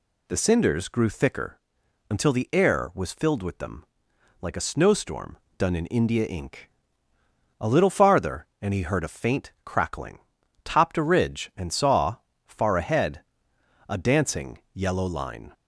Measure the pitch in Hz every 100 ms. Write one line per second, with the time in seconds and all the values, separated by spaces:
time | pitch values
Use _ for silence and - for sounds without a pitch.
0 | _ _ _ 87 - 240 123 78 - -
1 | 113 - 135 - 55 - _ _ _ _
2 | _ 104 151 123 - 175 175 78 62 95
3 | 90 - 160 139 90 - 60 55 _ _
4 | _ _ _ _ 87 90 - 139 190 214
5 | - 65 50 - _ _ 95 87 85 117
6 | 117 113 110 82 69 - - _ _ _
7 | _ _ _ _ _ _ 110 139 196 -
8 | 196 180 78 67 - _ 101 98 82 95
9 | 80 - 117 131 - _ - - 82 -
10 | - - _ _ _ _ - 156 165 -
11 | 151 175 76 71 - - 87 - 139 117
12 | 73 117 _ _ _ - 107 90 85 151
13 | 90 73 _ _ _ _ _ _ - 101
14 | 117 147 143 82 67 - _ 98 92 92
15 | 92 80 65 57 55 _